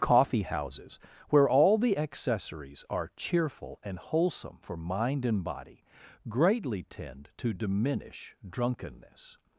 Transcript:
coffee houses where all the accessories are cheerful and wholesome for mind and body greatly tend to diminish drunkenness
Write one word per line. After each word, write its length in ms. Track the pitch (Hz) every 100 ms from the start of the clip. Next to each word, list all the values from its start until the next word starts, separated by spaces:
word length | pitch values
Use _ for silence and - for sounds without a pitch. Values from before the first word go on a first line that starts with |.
coffee 400 | - 123 143 117
houses 560 | 95 82 73 - - - - - -
where 180 | 147 135
all 300 | 131 170 214
the 180 | 240
accessories 880 | 160 151 - - 110 - 80 69 71 -
are 220 | 92 82
cheerful 640 | - - 170 156 - 67 -
and 160 | 101 92
wholesome 580 | - 160 175 - - -
for 120 | -
mind 500 | 82 82 95 123 143
and 180 | 120 107
body 400 | 85 127 - - _ - - - 120
greatly 540 | 110 175 233 160 101
tend 480 | - - 76 67 71 -
to 160 | 120
diminish 840 | 92 101 98 131 127 60 - - _ 98
drunkenness 920 | 101 123 120 76 57 - - - - _